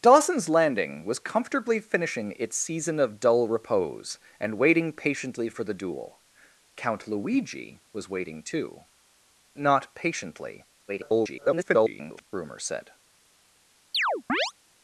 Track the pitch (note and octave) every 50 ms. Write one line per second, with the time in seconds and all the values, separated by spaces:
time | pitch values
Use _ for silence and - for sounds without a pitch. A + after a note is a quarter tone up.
0 | - A#3 C4 D4+ D4 - F4 C4 F3+ D#3+ D#3 E3 E3 D3+ B2+ G2+ E2+ C#2+ C#2+ D2
1 | D#2+ G2 C3 - _ - - A3 B3 - - C4+ G#3+ A#3+ A3+ G#3+ - _ - F3+
2 | E3+ - - B2 G#2+ G#2 - - A#2 A2 - - - - D#3+ E3 D#3 E3+ D#3 D3+
3 | C#3 A2+ G#2+ G#2 - A#2+ A#2 A#2+ A#2+ G#2+ A2+ A2 - - A#2 G2 F2+ D2 A#1+ G1+
4 | G1+ - - - _ - _ _ - A2 A2 G2+ B2+ D#3+ E3 E3 E3 D#3+ D3+ -
5 | - D3 C#3 - - C3 A#2+ - A#2 A2+ - - A2+ F#2+ G#2 F2+ G2 F2+ D#2 C2
6 | G#1+ G1+ - _ _ _ _ _ - _ _ _ _ _ _ - - B2 A2 G2
7 | - G#2+ G#2+ G#2 G#2 F#3 B3 C#4 G#3 - - C2+ A#1 G#1+ C2+ F2 _ _ - G#2+
8 | F2+ F2+ F#2+ F#2 F2+ E2 D#2 D#2 - - - D#3+ G#2+ - - - - _ _ _
9 | _ _ _ _ _ _ _ _ _ _ _ C#3 C#3+ C#3+ C#3 C3 - - _ -
10 | - E3+ E3 - - E2+ D2+ - - A#1 G1+ - - _ _ _ _ - G2+ F#2+
11 | - - A2 A2+ A2 G2+ C2+ - - - - E3+ F3+ - F#3 A2 A2 - G1+ G1+
12 | D2+ D#2 - - _ _ - F#2 E2 C#2+ A1+ - - - - - - - - _
13 | _ _ _ _ _ _ _ _ _ _ _ _ _ _ _ _ _ _ - -
14 | - B5+ D#5 F4+ A#3+ - C#4+ G4+ D#5 - - _ _ _ _ _